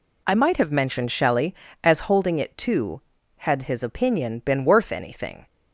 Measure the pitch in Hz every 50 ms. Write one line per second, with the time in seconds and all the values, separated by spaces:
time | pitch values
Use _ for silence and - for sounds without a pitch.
0 | _ _ _ _ _ - 196 220 269 330 370 - 214 151 147 139 135 131 - -
1 | 120 120 - - 147 123 120 120 143 180 - - - - - _ - 165 160 -
2 | - - 202 196 185 180 165 151 - - _ - - 247 226 151 110 95 78 -
3 | _ _ _ _ _ _ _ _ - 156 147 135 131 - 131 117 123 117 _ -
4 | 247 254 233 175 127 113 113 117 _ 143 135 135 131 143 190 226 202 - - 87
5 | 92 - - - - - - - - _ _ _ _ _